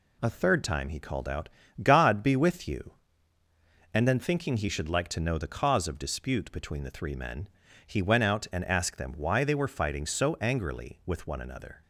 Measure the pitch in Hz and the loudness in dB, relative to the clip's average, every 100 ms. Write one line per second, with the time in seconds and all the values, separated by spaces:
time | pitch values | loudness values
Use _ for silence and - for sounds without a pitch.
0 | _ _ 117 - 180 175 - 73 67 76 | _ _ -4 2 2 2 2 -2 -2 -8
1 | - 69 64 71 - - - - 113 143 | -6 -6 -4 -6 -8 -20 -20 -2 6 8
2 | 147 104 127 135 170 - - 67 - _ | 8 4 2 4 2 0 -8 -8 -10 _
3 | _ _ _ _ _ _ _ _ _ 110 | _ _ _ _ _ _ _ _ _ 2
4 | 123 127 - 175 - 120 101 - 78 87 | 4 2 2 -2 0 0 0 -2 0 0
5 | 85 - 82 80 80 - 143 127 82 71 | 0 -2 0 0 -4 0 2 2 0 -6
6 | 71 - - 123 - 90 - 73 67 - | -6 -6 -2 -2 -2 -10 -6 -6 -6 -6
7 | 76 65 62 64 98 _ _ - - 107 | -6 -6 -6 -8 -10 _ _ -20 -6 -2
8 | 92 117 104 107 - 90 - 90 90 - | 4 4 4 2 -2 -6 0 0 0 -6
9 | 65 76 76 107 143 143 139 - 76 71 | -8 -4 0 0 2 0 -2 0 -2 0
10 | 78 - 139 170 110 135 85 60 60 - | -4 0 0 2 0 0 -2 -6 -10 -12
11 | - 87 - 67 64 64 - - | -4 -4 -4 -8 -8 -10 -14 -18